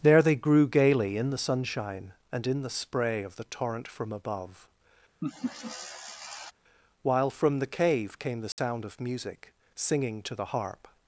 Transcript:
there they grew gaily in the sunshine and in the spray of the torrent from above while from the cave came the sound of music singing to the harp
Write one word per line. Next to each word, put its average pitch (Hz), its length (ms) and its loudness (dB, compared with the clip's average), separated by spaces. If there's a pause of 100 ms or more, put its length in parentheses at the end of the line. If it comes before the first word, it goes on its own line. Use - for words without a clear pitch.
there 156 200 10
they 156 120 6
grew 151 320 6
gaily 131 480 4
in 120 140 0
the 135 80 -2
sunshine 104 760 -4 (200)
and 123 140 -4
in 135 160 0
the 127 80 -8
spray 117 500 -2
of 98 140 -10
the 113 80 -10
torrent 117 440 -6
from 110 240 -8
above 98 580 -8 (2250)
while 131 260 2
from 143 300 2
the 131 80 -2
cave 135 500 0
came 120 220 -6
the 110 100 -8
sound 120 360 -4
of 101 160 -12
music 123 500 -8 (240)
singing 123 480 -2
to - 120 -10
the 101 160 -6
harp 101 360 -4 (200)